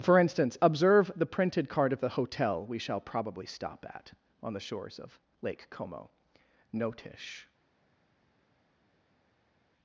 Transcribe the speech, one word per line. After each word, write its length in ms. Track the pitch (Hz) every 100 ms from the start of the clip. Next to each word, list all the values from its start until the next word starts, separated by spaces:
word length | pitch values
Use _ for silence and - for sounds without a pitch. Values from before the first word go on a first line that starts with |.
For 160 | - 180
instance, 400 | 175 - 131 -
observe 500 | 170 151 185 208 190
the 100 | 175
printed 440 | 160 - 185 - 139
card 240 | 160 135
of 80 | 131
the 80 | 123
hotel 560 | - 123 - 120 85
we 140 | 107 113
shall 200 | - 101
probably 460 | - 120 110 92
stop 400 | 90 - 85 76 -
at 260 | - - - _ _
on 120 | 117
the 60 | 98
shores 380 | - 104 95 -
of 220 | - - _ _
Lake 260 | 113 - -
Como: 400 | - 95 73 - _ _ _ _ _ _
"NOTISH." 720 | 110 113 - - - - - - _ _ _ _ _ _ _ _ _ _ _ _ _ _ _ _ _ _ _ _ _ _ _